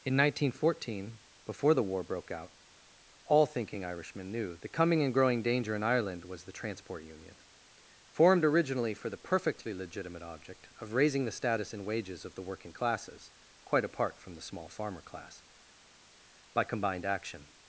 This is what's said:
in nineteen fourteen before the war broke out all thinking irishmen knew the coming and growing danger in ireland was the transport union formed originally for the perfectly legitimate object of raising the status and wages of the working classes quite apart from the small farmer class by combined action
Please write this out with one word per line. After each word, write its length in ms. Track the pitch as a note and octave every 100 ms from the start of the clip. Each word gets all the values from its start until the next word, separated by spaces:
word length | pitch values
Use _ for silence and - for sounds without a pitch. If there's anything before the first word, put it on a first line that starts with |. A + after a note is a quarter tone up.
in 120 | -
nineteen 360 | C3+ C#3+ - C#3+
fourteen 680 | - D#3+ D#3+ - G2+ G2+ A2+ - -
before 300 | - - C#3+
the 80 | D3
war 200 | G2+ F#2+
broke 280 | F2 F#2 -
out 220 | E2+ E2 - - - - - - -
all 200 | - D3+
thinking 400 | C#3+ B2+ G#2 G2+
irishmen 460 | F#2 F2 - G2+ F#2+
knew 260 | A2+ G2 E2+
the 80 | -
coming 340 | - E3 D#3+
and 100 | C#3
growing 300 | B2+ C3 A#2+
danger 320 | A2+ B2 G#2+
in 80 | G#2+
ireland 420 | A2 B2+ G2+ F2
was 200 | F2 F#2
the 80 | -
transport 500 | - A2 F#2 - F2
union 320 | D#2+ D#2 E2 - - - - - - - -
formed 360 | - E3+ F#3
originally 500 | D3+ D#3+ C#3 B2+ A2+
for 160 | G#2 A2+
the 80 | G2
perfectly 560 | - F#3 D#3+ - A2+
legitimate 480 | F#2 F#2 G2+ F2 E2+
object 460 | E2+ D#2+ - F#2 - -
of 140 | G#2+
raising 300 | A#2 D3 C3+
the 80 | B2
status 420 | - B2+ A2+ G2+
and 100 | G#2
wages 400 | G2 A2+ F#2+ F2
of 120 | F#2 F2+
the 60 |
working 300 | F#2 F#2 F2
classes 600 | E2 A#2+ A2+ - - - - - -
quite 200 | - C#3
apart 360 | A2 - G#2+ -
from 160 | - E2
the 100 | -
small 220 | F2+ E2
farmer 340 | - G#2+ F2
class 400 | - D#2+ - - - - - - - - - - - - -
by 120 | A#2+
combined 400 | A2 A2+ G2 F#2
action 420 | G2 G2 - D#2+ C#2+ -